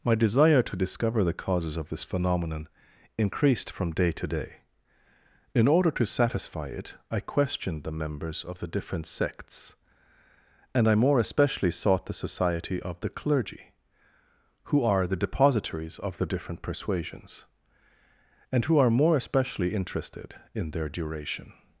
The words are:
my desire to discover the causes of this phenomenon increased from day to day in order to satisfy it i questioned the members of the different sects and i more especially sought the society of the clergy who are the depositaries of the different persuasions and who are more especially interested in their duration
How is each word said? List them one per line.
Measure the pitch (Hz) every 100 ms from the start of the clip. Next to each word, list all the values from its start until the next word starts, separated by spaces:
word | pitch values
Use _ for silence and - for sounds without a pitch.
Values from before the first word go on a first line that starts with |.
my | 120
desire | 113 113 117 160 143
to | -
discover | 92 92 - 113 117
the | 87 82
causes | - 90 82 78
of | 76
this | 87
phenomenon | - 92 90 90 82 78 78 _ _ _ _ -
increased | 101 - 143 123 -
from | - 87
day | 80 90
to | -
day | 80 78 - - _ _ _ _ _ _ _ _ _
in | 120 117
order | 170 175
to | - 113
satisfy | - 120 - - 80 71
it | 58 - - _
i | 110
questioned | - - 143 - 98 78
the | 76
members | 78 78 76 82 80
of | - 92
the | 85
different | 98 - 87
sects | 80 - 90 - - - - _ _ _ _ _ _ _ _ _ _
and | 127 110
i |
more | 107 127 139
especially | 107 - 143 - 90
sought | - - 95 -
the | 98
society | 90 - 90 85 - 92
of | 92 87
the | 98
clergy | - 147 143 113 - - _ _ _ _ _ _ _ _ _ -
who | 143
are | 117 95
the | 90 92
depositaries | 98 - 139 120 - 80 80 -
of | 98 -
the |
different | 85 90 - 85
persuasions | - 82 - 92 82 - - - - _ _ _ _ _ _ _ _ _ _
and | 127
who | 120 160
are | 127
more | 117 160
especially | 151 - 135 127 - 90
interested | 101 90 - - - - - _
in | 113 82
their | 82 76
duration | 80 78 78 73 - - - _ _